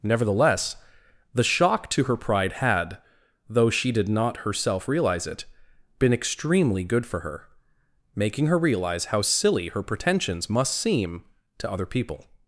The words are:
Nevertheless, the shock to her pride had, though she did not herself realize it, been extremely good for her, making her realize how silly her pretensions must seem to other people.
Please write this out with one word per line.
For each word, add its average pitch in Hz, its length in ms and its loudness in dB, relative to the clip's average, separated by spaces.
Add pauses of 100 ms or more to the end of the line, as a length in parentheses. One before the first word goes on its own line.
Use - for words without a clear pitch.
Nevertheless, 113 720 2 (560)
the 120 100 2
shock 190 480 2
to 135 140 2
her 120 120 0
pride 98 360 0
had, 90 440 0 (520)
though 117 200 4
she 123 220 0
did 104 180 0
not 110 300 0
herself 101 480 -2
realize 120 400 0
it, - 180 -10 (540)
been 123 140 6
extremely 135 680 0
good 117 220 0
for 85 160 -6
her, - 280 -10 (680)
making 107 320 0
her 175 100 4
realize 90 480 0
how 107 160 0
silly 104 480 0
her 98 140 -4
pretensions 107 680 -2
must 123 300 0
seem 95 460 -2 (340)
to - 120 -6
other 95 140 -4
people. 117 400 -6 (240)